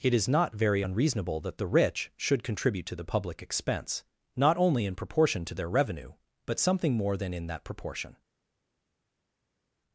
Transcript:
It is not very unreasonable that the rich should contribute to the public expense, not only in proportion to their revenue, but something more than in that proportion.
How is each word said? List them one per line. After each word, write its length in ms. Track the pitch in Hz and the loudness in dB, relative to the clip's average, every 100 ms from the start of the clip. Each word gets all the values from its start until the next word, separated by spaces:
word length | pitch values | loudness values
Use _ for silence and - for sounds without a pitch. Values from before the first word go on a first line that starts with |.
It 140 | 131 | 4
is 120 | 117 110 | 2 4
not 280 | 147 175 | 2 2
very 260 | 104 110 101 | 2 2 4
unreasonable 600 | 95 92 147 113 87 80 | 2 2 2 2 -2 -2
that 180 | 90 - | -4 -4
the 80 | 92 | 2
rich 460 | 135 104 - - | 2 2 -2 -10
should 300 | _ - 131 | _ 0 0
contribute 420 | - 104 127 98 85 | 0 0 0 0 -6
to 80 | |
the 80 | 82 | -8
public 400 | - 110 92 82 | -2 -2 -2 -10
expense, 640 | - - - 98 - - _ _ _ | -8 -4 -2 -4 -4 -10 _ _ _
not 200 | - 139 | 2 2
only 300 | 170 180 127 | 4 2 2
in 80 | 101 | 0
proportion 500 | 92 98 - 160 - | -4 -2 2 2 2
to 100 | 85 | -4
their 140 | 82 85 | -6 0
revenue, 440 | 113 131 80 65 - _ _ | 0 0 -4 -10 -18 _ _
but 140 | - 117 | -8 -2
something 340 | - 185 165 | 0 2 2
more 240 | 117 101 98 | 2 0 0
than 160 | 95 | -2
in 140 | 87 85 | -4 -4
that 180 | 80 | -8
proportion. 520 | - - 82 - - - _ _ _ _ _ _ _ _ _ _ _ _ _ _ _ _ _ | -8 -8 -8 -8 -12 -16 _ _ _ _ _ _ _ _ _ _ _ _ _ _ _ _ _